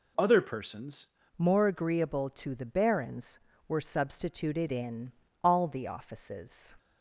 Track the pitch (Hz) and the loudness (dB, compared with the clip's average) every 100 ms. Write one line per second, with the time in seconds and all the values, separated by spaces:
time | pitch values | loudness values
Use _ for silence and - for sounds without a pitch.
0 | _ - 196 226 - 110 - 107 139 - | _ 0 6 6 6 -6 -6 -10 -12 -14
1 | - _ _ - 170 196 208 185 165 170 | -20 _ _ 0 4 6 4 2 0 0
2 | 156 139 135 - 143 127 120 185 226 196 | 0 0 -4 -6 -8 -6 -2 2 2 2
3 | 127 123 - - _ _ _ 160 - 160 | -2 -8 -12 -18 _ _ _ -4 -2 -2
4 | 139 - 175 - 156 151 165 123 120 117 | -2 -4 -6 -4 -2 -2 -2 -2 -4 -8
5 | 127 _ _ _ 175 180 175 131 101 85 | -10 _ _ _ 4 4 2 -4 -6 -8
6 | - 110 - 98 85 - - - _ _ | -12 -16 -12 -12 -12 -16 -18 -20 _ _